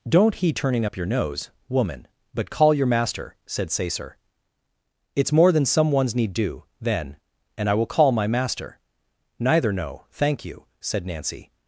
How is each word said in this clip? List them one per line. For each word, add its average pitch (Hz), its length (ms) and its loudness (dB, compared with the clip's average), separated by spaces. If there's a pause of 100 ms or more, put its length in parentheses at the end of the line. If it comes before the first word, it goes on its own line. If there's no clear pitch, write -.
"Don't 202 280 4
he 175 160 0
turning 123 340 -2
up 104 120 -4
your 90 100 -2
nose, 85 460 -4 (160)
woman, 95 400 -2 (260)
but 110 160 -4
call 156 240 4
your 139 140 0
master," 117 480 -2 (100)
said 90 240 -4
Cæsar. 85 440 -4 (1000)
"It's 139 180 0
more 170 180 8
than 151 140 2
some 156 260 2
ones 131 240 0
need 113 180 0
do, 82 300 -2 (180)
then, 85 360 -4 (400)
and 104 120 0
I 101 40 2
will 110 120 2
call 147 260 4
my 110 160 0
master, 123 520 -4 (600)
neither 123 340 2
no, 78 380 -6
thank 143 340 -2
you," 80 200 -12 (140)
said 92 260 -6
Nancy. 80 460 -8 (180)